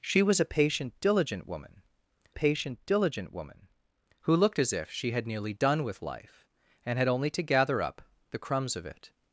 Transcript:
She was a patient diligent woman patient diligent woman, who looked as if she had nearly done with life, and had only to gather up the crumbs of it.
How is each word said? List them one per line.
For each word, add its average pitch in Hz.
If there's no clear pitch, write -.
She -
was 196
a 165
patient 147
diligent 185
woman -
patient 147
diligent 180
woman, -
who 160
looked 202
as 131
if 85
she 120
had 117
nearly 107
done 139
with 104
life, -
and 120
had 127
only 131
to 175
gather 135
up 71
the 113
crumbs 135
of 85
it. -